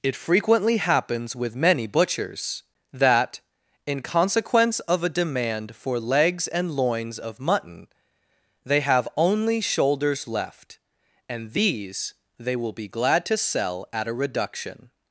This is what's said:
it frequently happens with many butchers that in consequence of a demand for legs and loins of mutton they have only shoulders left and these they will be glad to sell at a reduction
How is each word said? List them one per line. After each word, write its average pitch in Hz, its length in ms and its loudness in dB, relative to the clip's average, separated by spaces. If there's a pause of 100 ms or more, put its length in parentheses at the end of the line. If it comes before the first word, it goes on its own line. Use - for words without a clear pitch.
it 135 120 0
frequently 214 600 2
happens 123 580 0
with 120 200 -4
many 143 300 2
butchers 110 760 -2 (280)
that 127 480 4 (460)
in 139 160 -4
consequence 214 800 2
of 170 220 0
a 175 60 0
demand 120 680 -2
for 127 240 -2
legs 147 480 2
and 175 280 -2
loins 117 440 0
of 113 200 -10
mutton 123 480 -2 (800)
they 143 140 2
have 127 360 2
only 214 460 2
shoulders 143 680 0
left 104 520 -8 (500)
and 113 220 -10
these 120 640 -2 (240)
they 123 160 -2
will 117 180 -2
be 107 140 -8
glad 131 380 2
to 220 120 0
sell 98 540 -2
at 110 160 -4
a 117 60 -2
reduction 120 800 -4 (200)